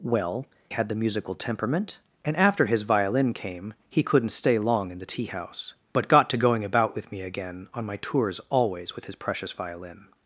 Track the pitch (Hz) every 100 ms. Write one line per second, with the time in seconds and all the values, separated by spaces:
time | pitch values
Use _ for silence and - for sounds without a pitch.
0 | 127 113 87 107 143 _ _ - 107 110
1 | 113 104 - 95 - 110 110 160 208 -
2 | _ _ 151 156 202 196 113 110 107 104
3 | 98 123 131 113 101 90 101 - _ -
4 | 151 139 113 - 139 113 107 113 95 90
5 | 92 - 117 95 87 - - - _ 131
6 | - 147 131 120 123 113 101 117 110 -
7 | - 101 92 98 92 90 98 120 107 101
8 | - 143 107 90 - 131 117 90 87 -
9 | - 92 - 98 98 - 90 87 90 90
10 | 107 _